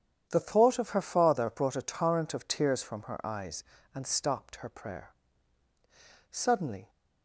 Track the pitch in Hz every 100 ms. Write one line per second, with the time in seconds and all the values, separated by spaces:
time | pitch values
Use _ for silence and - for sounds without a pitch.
0 | _ _ _ 165 - 208 240 247 220 202
1 | - 175 165 135 117 - 135 135 - -
2 | 165 165 156 131 - - 147 127 - 107
3 | - 117 - 107 92 - - - _ 139
4 | 127 - 151 123 - - 113 - 113 85
5 | - _ _ _ _ _ _ _ _ -
6 | - - _ - - 233 151 98 98 _
7 | _ _